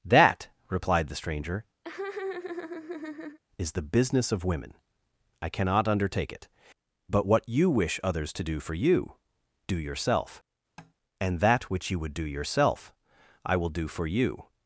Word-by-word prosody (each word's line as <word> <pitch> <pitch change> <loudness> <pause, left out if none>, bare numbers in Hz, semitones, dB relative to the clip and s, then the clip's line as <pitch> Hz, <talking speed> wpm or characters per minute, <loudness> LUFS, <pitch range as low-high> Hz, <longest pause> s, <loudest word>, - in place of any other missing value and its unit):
"That," - - +8 0.2
replied 90 -4 +1
the - - -9
stranger, 85 +7 -5 1.9
"is 85 -5 -4
the - - -3
business 125 - +2
of 95 -5 -1
women; 90 -5 -3 0.7
I - - -4
cannot 100 +3 +2
undertake 100 -2 0
it. - - -16 0.6
But 100 0 +3
what 110 +3 +4
you 165 +10 +4
wish 115 -9 +1
others 85 -6 -2
to 95 - -5
do 80 -1 -3
for 80 +3 -7
you, - - +3 0.5
do 95 - 0
yourself; 70 -4 -1 0.8
and 90 -3 -1
that 120 +7 +5
which 95 0 -3
you 95 - -1
would 80 -2 -6
do 80 +2 -5
yourself, 75 0 +1 0.5
I 95 - +3
will 85 -1 0
do 80 0 -4
for 85 +2 -4
you." 115 +10 -1
90 Hz, 145 wpm, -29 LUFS, 80-105 Hz, 1.9 s, That